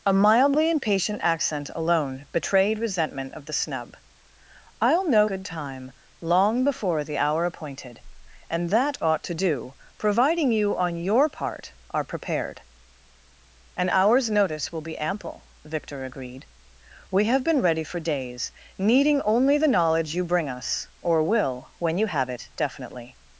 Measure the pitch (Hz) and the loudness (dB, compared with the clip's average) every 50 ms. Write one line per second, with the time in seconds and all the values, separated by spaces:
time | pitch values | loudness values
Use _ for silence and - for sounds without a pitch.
0 | _ 196 196 190 202 208 220 240 269 285 277 294 320 320 339 302 - 220 202 190 | _ 2 4 4 6 6 6 6 4 4 4 2 2 2 0 0 0 0 0 0
1 | - - 202 - - 175 165 160 - - 160 147 147 - - - 160 165 170 165 | 0 -4 -4 -2 0 -2 0 0 -2 -4 -4 -4 -6 -6 -6 -4 0 2 2 2
2 | 147 135 131 131 143 - - 165 - - - 190 190 208 220 214 226 220 190 190 | 2 -2 -6 -8 -12 -4 -4 -4 -2 2 2 2 2 2 0 -2 -4 -4 -2 -2
3 | 160 - 147 135 135 135 - 147 143 - 151 - - 160 139 123 120 127 - - | -4 -2 -4 -8 -8 -8 -10 -12 -10 -6 -6 -4 -4 -4 -6 -6 -8 -10 -16 -20
4 | - - - _ _ - _ _ - - - - - - - - 220 247 302 359 | -20 -20 -20 _ _ -20 _ _ -20 -20 -20 -20 -20 -20 -4 0 2 2 4 2
5 | 381 349 247 214 214 214 196 190 190 - 170 165 147 139 135 131 131 127 - - | 2 4 4 4 4 2 0 -6 -6 -8 -8 -6 -6 -6 -8 -10 -12 -14 -16 -18
6 | - - _ _ 170 165 170 185 196 208 233 247 254 285 269 - 226 185 165 151 | -20 -20 _ _ -2 2 4 4 4 4 2 2 0 0 0 0 0 0 0 0
7 | 147 147 147 110 143 147 151 160 170 175 - - 160 143 135 - - 123 120 - | -2 -2 -2 0 0 2 2 0 0 -2 -4 -6 -10 -10 -10 -10 -12 -14 -14 -14
8 | - - - - - - - - - - 165 170 175 170 190 233 269 294 277 - | -16 -16 -16 -16 -18 -20 -20 -20 -8 -4 -2 -2 0 2 2 2 2 0 -2 0
9 | 180 160 160 - - - 170 160 190 180 147 123 120 127 - - - - - _ | 0 0 0 0 -2 -6 -4 0 0 0 0 0 -4 -10 -12 -18 -20 -20 -12 _
10 | - 214 202 220 247 302 339 339 311 254 226 214 208 202 202 - 180 175 170 170 | 0 0 2 4 2 2 2 2 2 2 2 2 2 0 0 0 0 -2 -2 -2
11 | 170 185 208 247 294 311 - - 143 123 - - - - - - - - - 156 | -2 0 2 2 2 2 0 -4 -6 -6 -6 -6 -14 -16 -18 -20 -14 -6 -4 -4
12 | 143 - - - - - 165 143 120 71 69 - - - - - - _ _ _ | -4 -4 -8 -8 -4 -4 -2 -2 -2 -4 -8 -12 -20 -20 -20 -20 -20 _ _ _
13 | - _ - _ _ _ _ _ _ _ _ - - - _ - 180 185 - 185 | -20 _ -20 _ _ _ _ _ _ _ _ -20 -20 -12 _ -2 -2 0 2 2
14 | 190 208 233 262 247 226 214 208 202 170 156 151 - - - 160 147 165 160 - | 4 4 4 2 2 2 2 2 2 2 0 -6 -6 -6 -6 -8 -6 -6 -6 -4
15 | 151 156 202 208 - 143 - - - - - - - 151 156 151 - - 147 135 | -4 -4 -4 -4 -8 -12 -12 -12 -18 -20 -20 -20 -12 -6 -6 -6 -6 -6 -8 -8
16 | 135 131 127 139 131 123 123 - - - - - - - - - - - - - | -8 -8 -8 -8 -10 -10 -10 -14 -16 -18 -20 -20 -20 -20 -20 -20 -20 -20 -20 -20
17 | - - - 196 214 214 247 269 254 330 320 277 190 175 160 160 156 - - 175 | -10 0 2 2 4 4 2 2 2 2 2 4 4 2 2 2 -2 -4 -6 -4
18 | 156 160 151 135 131 123 123 123 - - - - - - - - 190 214 240 269 | -2 -2 -2 -2 -4 -6 -6 -8 -10 -10 -10 -16 -20 -20 -6 0 2 4 4 4
19 | 285 302 294 277 - 208 214 240 262 269 285 294 302 294 233 185 170 165 160 165 | 4 4 2 2 2 2 2 4 4 4 4 4 4 2 4 4 4 4 2 2
20 | 160 151 156 180 180 160 175 175 156 139 127 123 - - - - - - - - | 0 0 -2 -4 0 0 0 0 0 -2 -6 -6 -6 -6 -6 -6 -8 -12 -18 -6
21 | - 175 165 160 156 165 214 226 165 135 127 123 147 - - - 170 165 160 185 | -2 2 2 2 2 2 2 2 2 0 -2 -4 -10 -14 -8 -4 -2 0 0 0
22 | 220 196 170 147 131 123 127 120 - - - - 156 135 - - 127 - - 123 | 0 0 0 -2 -2 -2 -4 -8 -10 -16 -4 -4 -4 -4 -2 -8 -12 -10 -10 -12
23 | 117 131 - - - - - | -12 -12 -18 -20 -20 -20 -20